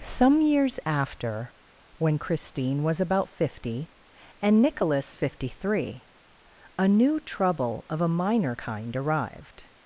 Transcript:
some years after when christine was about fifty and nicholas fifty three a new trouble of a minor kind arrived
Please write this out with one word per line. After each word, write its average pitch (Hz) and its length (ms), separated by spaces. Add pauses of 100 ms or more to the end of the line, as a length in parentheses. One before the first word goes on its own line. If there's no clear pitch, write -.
some 277 380
years 285 440
after 123 680 (440)
when 156 200
christine 143 680
was 160 160
about 190 300
fifty 131 640 (500)
and 214 200
nicholas 165 540
fifty - 320
three 135 560 (720)
a 190 100
new 247 320
trouble 147 680
of 160 120
a 170 80
minor 175 460
kind 113 420
arrived 139 720 (200)